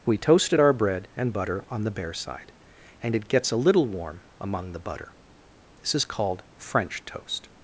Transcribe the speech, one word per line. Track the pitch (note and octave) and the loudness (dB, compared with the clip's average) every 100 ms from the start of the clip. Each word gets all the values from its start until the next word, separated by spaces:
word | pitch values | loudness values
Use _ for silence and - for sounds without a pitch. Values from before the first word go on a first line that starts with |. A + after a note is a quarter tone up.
We | - G#2+ | 0 0
toasted | - E3+ - D#3+ | 6 4 6 4
our | D3 | 6
bread | B2+ G#2 F#2 G2+ - | 4 2 0 -6 -4
and | B2 | -2
butter | G2+ F#2+ F#2 - | -2 -2 -4 -6
on | A#2+ | -4
the | G#2+ | -4
bare | G2 E2 | -4 -8
side, | D#2+ - B1+ - - - - - - | -8 -10 -12 -16 -20 -20 -20 -20 -8
and | A#2 | -4
it | A2+ G#2+ | -4 2
gets | C3 - | 0 2
a | A2+ | 2
little | D3+ G3 B2+ | 4 4 2
warm | F#2 E2 E2 - - | -4 -8 -12 -20 -10
among | G2+ F#2+ F#2 | -6 -6 -6
the | E2+ | -10
butter. | E2+ D#2 - - - - - - - - | -8 -10 -12 -20 -20 -20 -20 -20 -20 -12
This | - | -4
is | D3+ - | -4 -4
called | - G2+ F2+ - - | -4 -4 -4 -10 -20
French | - A#2 F#2 - | 0 0 0 -10
toast. | - - - - - - | -12 -14 -10 -12 -12 -20